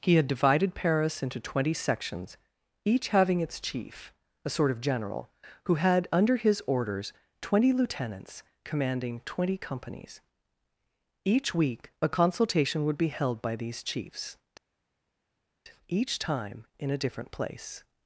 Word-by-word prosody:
He 175 -3 +6
had 160 -4 +6
divided 140 +7 +4
Paris 155 -2 +1
into 130 -2 -4
twenty 135 +6 0
sections, - - -3 0.5
each 245 +5 +2
having 190 -3 +5
its 165 -2 -4
chief, - - -7 0.3
a - - -3
sort 150 -4 +3
of 120 -3 -6
general, 120 -7 -3 0.4
who 175 - +4
had 180 +2 +3
under 210 +9 +5
his 215 -3 +3
orders 110 -6 -2 0.3
twenty 220 +6 +4
lieutenants 130 - -3 0.2
commanding 125 -4 -2
twenty 185 +1 -1
companies. 135 -8 -10 1.0
Each 230 +3 +2
week 150 -9 0
a 155 - +3
consultation 170 -4 +3
would 150 -1 0
be 165 +1 +2
held 125 -6 -2
by 115 -1 -3
these 115 +1 -7
chiefs; - - -6 1.5
each 225 +9 0
time 115 -7 -4
in 140 -1 -4
a 140 - 0
different 135 -3 -5
place. - - -8
155 Hz, 135 wpm, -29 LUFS, 125-185 Hz, 1.5 s, He